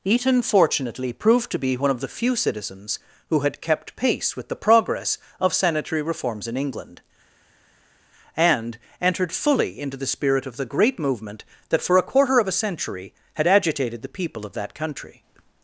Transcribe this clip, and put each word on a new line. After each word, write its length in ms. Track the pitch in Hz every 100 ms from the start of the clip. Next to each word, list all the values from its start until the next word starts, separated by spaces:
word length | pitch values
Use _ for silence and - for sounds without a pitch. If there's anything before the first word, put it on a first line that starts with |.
Eaton 380 | 190 233 262 254
fortunately 720 | 226 202 156 - 127 120 127
proved 380 | - 214 240 -
to 80 | 165
be 180 | 135 123
one 140 | 139
of 80 | 123
the 60 | 131
few 280 | - 240
citizens 640 | 247 143 104 - 95 104 - _ _ _
who 120 | 156
had 200 | 143 -
kept 340 | - 156 -
pace 400 | - 254 123 -
with 120 | - -
the 80 |
progress 640 | - - 226 180 107 107 - - _
of 140 | 185
sanitary 480 | - 180 156 143 160
reforms 460 | 151 160 127 107 98
in 100 | 123
England, 440 | 143 110 85 87 _ _ _ _ _ _ _ _ _ _ _ _ -
and 420 | - 170 127 113 113 _ _
entered 320 | 180 180 180
fully 460 | - 294 247 104 104
into 180 | 143 127
the 100 | 131
spirit 380 | - 143 135
of 120 | 127 120
the 80 |
great 340 | 127 143 233 262
movement 460 | 143 117 104 110 - _ _
that 120 | 156
for 160 | - 180
a 100 | 180
quarter 320 | 262 262 262
of 80 | 190
a 100 | -
century 560 | 214 170 - 95 98 _ _
had 120 | - 165
agitated 560 | 202 170 - 123 113
the 140 | - -
people 280 | 170 107
of 100 | 104
that 200 | 113 104
country. 480 | - 156 143 - - _ _ _ _